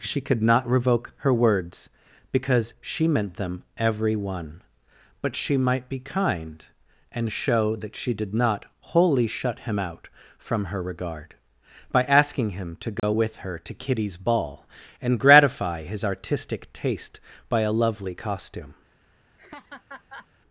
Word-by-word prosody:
She 140 - -2
could 130 -4 0
not 115 +2 +4
revoke 125 -1 +2
her 135 - +2
words, 105 -8 +1 0.4
because 125 -3 +1
she 160 0 -1
meant 105 - 0
them 90 -2 -6
every 110 -1 +1
one, 90 -5 -6 0.6
but - - -3
she 140 - +1
might 125 -1 0
be 135 - -5
kind 85 - -3 0.5
and 115 -2 -3
show 110 -4 +1
that 105 -1 -10
she 120 - -1
did 105 -2 -6
not 115 -2 +1
wholly 155 -9 +3
shut 120 +2 -4
him 110 -4 -3
out 90 -4 -6 0.3
from 110 -4 -3
her 95 +1 -5
regard 85 -4 -8 0.6
by 125 - +5
asking 140 -5 +4
him 85 -3 -8
to 115 - -5
go 105 0 -2
with 110 0 0
her 90 -3 -7
to 85 - -10
Kitty's 110 -8 -3
ball 95 - -2 0.3
and 125 -1 +1
gratify 135 - +8
his 105 +6 -6
artistic 100 -2 -4
taste - - -5 0.3
by 115 -2 +2
a 105 0 +1
lovely 110 -5 0
costume. - - -7
110 Hz, 145 wpm, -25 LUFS, 95-125 Hz, 0.6 s, gratify